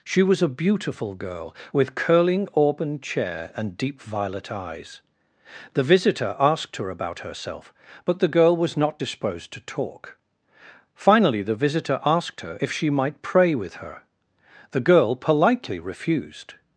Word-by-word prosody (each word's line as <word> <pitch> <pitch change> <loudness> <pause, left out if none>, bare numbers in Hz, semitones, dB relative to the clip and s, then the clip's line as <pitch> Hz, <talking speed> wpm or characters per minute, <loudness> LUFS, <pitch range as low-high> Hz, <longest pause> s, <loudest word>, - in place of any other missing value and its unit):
She 185 - +3
was 190 -1 +3
a 175 - +4
beautiful 145 - -2
girl, 90 -3 -10 0.2
with 135 -2 +1
curling 180 +3 +3
auburn 150 0 +1
chair 85 -10 -5
and 105 -5 -6
deep 135 +1 -5
violet 100 -1 -6
eyes. 95 -6 -10 0.7
The 140 - +1
visitor 185 - +3
asked 145 +3 +1
her 95 - -6
about 90 - -7
herself, - - -11 0.3
but 180 0 0
the 185 -3 +3
girl 170 +1 +5
was 170 -1 -2
not 150 +1 0
disposed - - -6
to - - -11
talk. - - -9 0.8
Finally 195 - +5
the 110 +2 -2
visitor 145 -1 -1
asked 160 +3 0
her - - -11
if 140 -1 -2
she 155 +4 -1
might 140 0 -1
pray 180 -4 +4
with 130 - -7
her. - - -14 0.7
The 135 - -1
girl 170 -3 +5
politely 160 - +2
refused. - - -5
150 Hz, 150 wpm, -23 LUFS, 120-175 Hz, 0.8 s, girl